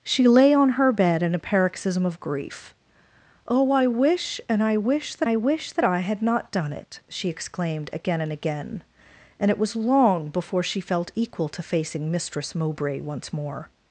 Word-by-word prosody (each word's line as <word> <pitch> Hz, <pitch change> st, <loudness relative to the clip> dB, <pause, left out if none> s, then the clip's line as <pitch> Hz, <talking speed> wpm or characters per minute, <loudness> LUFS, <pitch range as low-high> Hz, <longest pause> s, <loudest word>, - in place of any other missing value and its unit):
She 255 Hz, -2 st, +4 dB
lay 260 Hz, +4 st, +8 dB
on 280 Hz, -2 st, +6 dB
her 260 Hz, +1 st, +4 dB
bed 180 Hz, -7 st, +2 dB
in 170 Hz, 0 st, +1 dB
a -, -, -2 dB
paroxysm 185 Hz, 0 st, 0 dB
of 170 Hz, -1 st, -5 dB
grief, 140 Hz, -4 st, -8 dB, 0.7 s
"Oh, 265 Hz, +3 st, +3 dB
I 270 Hz, -1 st, +4 dB
wish 290 Hz, +9 st, +1 dB
and 215 Hz, -2 st, +2 dB
I 220 Hz, 0 st, +2 dB
wish 265 Hz, +8 st, 0 dB
that 320 Hz, -, -1 dB
I 230 Hz, -, +2 dB
wish 275 Hz, +8 st, 0 dB
that 335 Hz, -, +1 dB
I 180 Hz, -1 st, +2 dB
had 210 Hz, +4 st, -3 dB
not 230 Hz, +1 st, 0 dB
done 160 Hz, -8 st, -3 dB
it," -, -, -13 dB
she 190 Hz, -, -4 dB
exclaimed 160 Hz, -2 st, -5 dB
again 165 Hz, +1 st, -2 dB
and 155 Hz, -1 st, -4 dB
again, 150 Hz, -1 st, -6 dB, 0.6 s
and 205 Hz, 0 st, +3 dB
it 205 Hz, -, -1 dB
was 215 Hz, +1 st, -1 dB
long 225 Hz, -, +3 dB
before 180 Hz, +3 st, -2 dB
she 185 Hz, +2 st, -2 dB
felt 175 Hz, -1 st, -3 dB
equal 225 Hz, -9 st, -3 dB
to 175 Hz, -, -9 dB
facing 160 Hz, -2 st, -3 dB
Mistress 165 Hz, -4 st, -4 dB
Mowbray 150 Hz, -4 st, -3 dB
once 150 Hz, -4 st, -8 dB
more. 145 Hz, -3 st, -7 dB
185 Hz, 190 wpm, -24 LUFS, 160-235 Hz, 0.7 s, lay